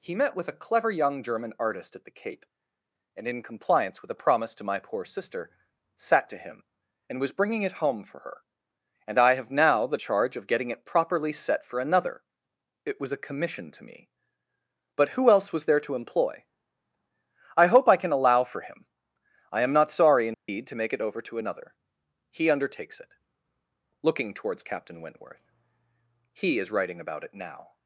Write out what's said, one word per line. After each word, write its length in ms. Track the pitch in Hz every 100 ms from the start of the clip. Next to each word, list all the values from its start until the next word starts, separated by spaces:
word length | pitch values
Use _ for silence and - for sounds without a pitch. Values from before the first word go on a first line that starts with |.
He 140 | -
met 200 | 185 285
with 120 | 180 170
a 160 | -
clever 260 | - 226 226
young 320 | 180 143 143
German 320 | 123 113 117 -
artist 360 | 113 107 -
at 100 | -
the 120 | - -
Cape, 300 | - - _ _ _ _ _ _ _
and 120 | - 113
in 160 | 123
compliance 580 | 113 113 - 165 98 -
with 80 | -
a 120 | 110
promise 340 | - 120 113
to 80 | -
my 160 | 101 98
poor 260 | - 107
sister, 460 | 87 - - 95 82 _ _ _ _
sat 320 | _ - 147 -
to 100 | 95
him, 240 | 90 - _ _ _ _ _
and 140 | 131
was 100 | 131
bringing 300 | - 202 226
it 220 | 196 -
home 200 | 151 113
for 180 | 98 -
her; 180 | - - _ _ _ _ _ _ -
and 120 | 107
I 160 | 123
have 160 | 131 113
now 360 | 139 156 117 127
the 120 | 147
charge 400 | - 104 127 127
of 100 | 101
getting 240 | 117 120
it 160 | 113 -
properly 460 | 175 165 170 151
set 340 | 143 - 104 -
for 140 | 123
another! 420 | 135 180 - - _ _ _ _ _ _ -
It 140 | -
was 120 | 135
a 120 | 135
commission 480 | - 143 170 - 82
to 120 | -
me! 240 | 57 50 _ _ _ _ _ _ _ _ _
But 160 | - 143
who 200 | - 254
else 220 | 202 190
was 120 | 160
there 160 | - 147
to 160 | 147 127
employ? 480 | 120 175 127 - _ _ _ _ _ _ _ _ _ _ _ -
I 100 | 175
hope 220 | 240 262
I 80 | 185
can 160 | 180
allow 320 | 139 131 123
for 160 | 127 92
him. 260 | - - _ _ _ _ _ _ _
I 100 | 110
am 100 | 123
not 180 | 151 151
sorry, 380 | - 160 135 113
indeed, 400 | 110 - 101 135
to 80 | 120
make 180 | 113
it 80 | 131
over 180 | 110 113
to 180 | - 117
another. 360 | 107 85 - _ _ _ _ _ _
He 200 | - 160
undertakes 500 | 143 135 - - -
it;" 140 | - _ _ _ _ _ _ _ _ _
(looking 320 | 160 156 110
towards 280 | 98 104 92
Captain 380 | - 90 - 85
Wentworth,) 500 | 82 - - - _ _ _ _ _ _ _ _ _
"he 240 | - 185 123
is 120 | 92
writing 300 | 104 92 85
about 240 | 82 78
it 80 | -
now." 380 | 98 87 67 - _